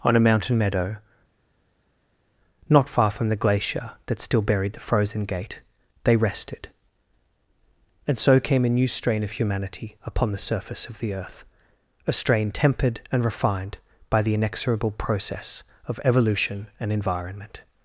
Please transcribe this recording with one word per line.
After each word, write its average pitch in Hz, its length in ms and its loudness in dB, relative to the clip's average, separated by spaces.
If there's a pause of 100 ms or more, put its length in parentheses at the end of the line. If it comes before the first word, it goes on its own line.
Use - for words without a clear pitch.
On 120 120 4
a 113 120 6
mountain 113 300 2
meadow, 98 380 0 (1700)
not 147 200 6
far 107 220 2
from 110 180 -2
the 110 60 2
glacier 104 560 -2 (160)
that 113 120 -4
still - 220 2
buried 101 320 0
the - 60 -16
Frozen 104 460 0
Gate, 95 360 -8 (440)
they 117 120 6
rested... - 520 -4 (1400)
And 135 120 0
so 135 240 6
came 131 240 2
a 120 40 2
new 127 200 2
strain 110 340 0
of 104 80 -6
humanity 101 720 -4
upon - 300 0
the 98 60 -6
surface - 480 -4
of 110 120 -16
the 107 140 -4
earth - 320 -10 (600)
a - 60 0
strain 110 400 0
tempered 131 500 0 (120)
and 123 120 0
refined 101 540 -2 (320)
by 110 140 2
the 107 100 2
inexorable 107 560 0
process - 760 -4 (240)
of 117 160 -6
evolution 110 760 0
and 107 120 -4
environment. 98 680 -4 (240)